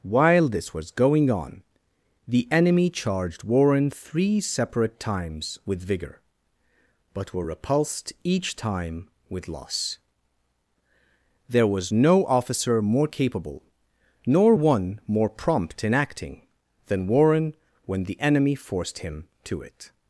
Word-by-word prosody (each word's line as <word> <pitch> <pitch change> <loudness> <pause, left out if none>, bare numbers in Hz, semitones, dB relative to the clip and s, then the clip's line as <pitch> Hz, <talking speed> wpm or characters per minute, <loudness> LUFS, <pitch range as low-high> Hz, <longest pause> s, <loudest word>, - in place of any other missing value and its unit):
While 165 -1 +5
this 105 - -6
was 80 0 -9
going 135 - +3
on, 90 - -4 0.7
the 125 0 +1
enemy 175 +2 +4
charged 95 - -5
Warren 140 +4 +4
three 195 +9 -1
separate 115 - -2
times 85 -7 -6
with 95 -2 -5
vigor, 90 -2 -6 0.9
but - - -9
were 90 -1 -4
repulsed 140 - -3
each 180 +1 -1
time 90 -3 -6 0.2
with 90 -2 -10
loss. 80 -5 -5 1.5
There 120 -2 +4
was 95 -2 -3
no 160 - +5
officer 125 -2 +1
more 120 +9 +2
capable, 120 - -5 0.6
nor 195 - +6
one 120 - +2
more 110 0 +1
prompt 110 - -3
in 110 +1 +1
acting, 140 +2 -3 0.5
than 95 -2 -2
Warren 155 +6 +4 0.3
when 95 0 -4
the - - -9
enemy 145 -1 +3
forced 95 -9 -7
him 80 +1 -11 0.2
to - - -7
it. - - -19
120 Hz, 125 wpm, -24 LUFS, 95-150 Hz, 1.5 s, nor